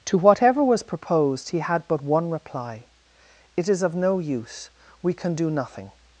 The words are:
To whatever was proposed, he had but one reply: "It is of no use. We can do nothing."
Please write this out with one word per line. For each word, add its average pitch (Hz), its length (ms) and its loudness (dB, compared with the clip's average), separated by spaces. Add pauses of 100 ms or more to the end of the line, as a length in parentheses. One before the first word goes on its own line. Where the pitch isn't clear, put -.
To - 120 0
whatever 240 460 6
was 247 200 2
proposed, 151 640 -2
he 175 100 -4
had 165 280 -4
but 156 140 -2
one 156 280 0
reply: 120 580 -10 (680)
"It 175 140 -2
is 190 140 2
of 170 120 -2
no 185 220 0
use. 143 540 -8 (320)
We 180 100 0
can 175 220 -4
do 160 160 -2
nothing." 120 400 -8 (300)